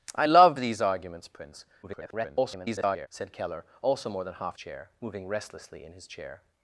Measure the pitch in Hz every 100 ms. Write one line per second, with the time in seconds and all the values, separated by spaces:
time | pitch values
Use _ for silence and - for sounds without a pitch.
0 | - - 151 170 180 135 123 107 101 95
1 | 90 85 - - 73 - - _ 92 98
2 | 80 107 113 - 131 92 92 101 98 95
3 | 69 - 95 - 90 82 - - 131 135
4 | 117 98 92 87 92 - 85 67 - _
5 | 117 98 92 104 - - - 82 73 90
6 | - - 71 69 _ _